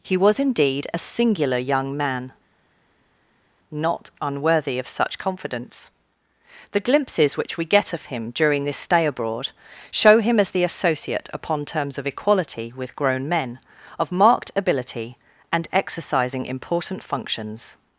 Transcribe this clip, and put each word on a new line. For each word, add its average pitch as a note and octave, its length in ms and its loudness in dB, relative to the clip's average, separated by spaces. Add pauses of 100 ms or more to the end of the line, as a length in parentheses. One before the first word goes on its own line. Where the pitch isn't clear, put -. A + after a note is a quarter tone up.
He - 160 0
was G3+ 220 4
indeed D3 540 0
a E3+ 40 -4
singular D#3+ 640 0
young C3+ 360 -2
man, C3 380 -4 (1400)
not D#3 400 -4 (120)
unworthy C#3+ 560 0
of B2+ 100 -6
such - 300 -2
confidence! - 720 -8 (840)
The G#3 80 0
glimpses A#3+ 560 2
which - 220 -4
we E3 80 -2
get G3+ 260 2
of - 140 -8
him A#2 240 -6
during C#3+ 340 2
this C#3+ 140 -4
stay E3+ 260 2
abroad A#2+ 460 -4 (400)
show A3 300 6
him A3+ 200 2
as G3 120 0
the F3+ 120 2
associate D#3+ 680 -2
upon D3 320 -4
terms C#3+ 320 -4
of C3+ 80 -6
equality C#3+ 680 0
with B2+ 220 -8
grown C3+ 320 0
men C3+ 300 -4 (400)
of E3 120 0
marked G3+ 460 4
ability B2+ 640 -2 (340)
and E3+ 200 -2
exercising C3 720 0
important E3+ 560 -4
functions. G#3+ 720 -6 (240)